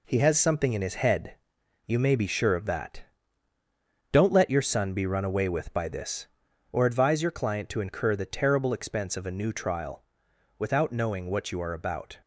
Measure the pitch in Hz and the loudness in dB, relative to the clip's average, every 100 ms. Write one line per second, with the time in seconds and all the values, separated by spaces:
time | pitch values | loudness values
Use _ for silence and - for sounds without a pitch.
0 | - 120 143 151 165 151 135 107 95 - | 0 4 4 4 2 2 0 0 -4 0
1 | 123 95 - - _ _ _ _ - 117 | 0 0 -2 -18 _ _ _ _ -2 0
2 | 135 131 98 - 113 87 104 82 - - | 2 2 0 2 2 2 0 -4 -6 -14
3 | - _ _ _ _ _ _ _ _ _ | -18 _ _ _ _ _ _ _ _ _
4 | _ 139 180 156 - 139 - 113 98 95 | _ 6 6 6 6 2 2 0 0 0
5 | 92 95 98 98 95 85 - 87 82 69 | 0 0 0 0 0 0 -2 -4 -4 -6
6 | - - - _ _ _ _ - 123 117 | -8 -10 -12 _ _ _ _ 0 2 4
7 | 135 156 165 - 113 104 95 113 95 - | 2 2 -2 -2 -2 -2 -4 -4 -4 -2
8 | 113 101 95 - 139 139 131 120 - 110 | 0 0 -4 0 2 2 0 -4 -4 -6
9 | 95 - 92 92 110 - 101 85 76 73 | -4 -6 -4 -4 -4 -4 -4 -4 -6 -10
10 | _ _ _ _ _ _ 107 135 160 117 | _ _ _ _ _ _ -2 0 0 -2
11 | 113 98 90 101 - 90 85 82 90 82 | -2 -4 -4 -4 -4 -6 -4 -6 -6 -6
12 | - - | -10 -18